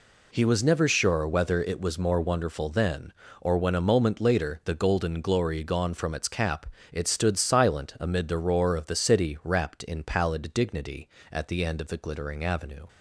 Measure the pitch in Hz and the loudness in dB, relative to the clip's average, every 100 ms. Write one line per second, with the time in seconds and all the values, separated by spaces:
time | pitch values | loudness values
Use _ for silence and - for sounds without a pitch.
0 | _ _ _ - 117 113 127 160 151 - | _ _ _ 0 2 4 4 2 2 4
1 | 101 82 78 87 90 87 87 92 90 80 | 2 2 2 0 2 0 0 -2 -4 -2
2 | 87 87 85 85 82 - 78 82 107 71 | 0 2 0 -2 -2 -4 -2 2 0 0
3 | 78 _ - - - 90 90 90 90 123 | -10 _ -20 -6 0 2 2 2 4 4
4 | 113 101 113 117 76 73 - 82 95 95 | 4 2 2 2 0 -6 -6 0 2 2
5 | 85 82 87 92 85 80 80 87 87 87 | 0 -4 0 2 2 -2 -2 -2 -2 -2
6 | 82 76 - - 107 73 - - - - | -4 -4 -6 -2 -2 -2 -8 -18 -10 -4
7 | - - 113 95 - 127 120 73 69 - | -4 2 2 2 2 4 4 2 -8 -6
8 | 85 90 80 82 87 87 87 82 78 85 | -2 -2 -2 -2 0 2 2 0 -4 -2
9 | - 107 82 73 82 90 76 - - 82 | 4 4 2 -4 0 0 0 -8 -8 -8
10 | - 90 85 80 80 - 120 82 71 71 | -4 0 0 -2 -4 -2 -2 -4 -8 -12
11 | - - - 78 76 87 85 80 78 80 | -14 -20 -10 -8 -4 -2 -2 -4 -6 -8
12 | 82 73 73 73 85 85 71 69 82 _ | -8 -8 -8 -6 -4 -4 -6 -14 -18 _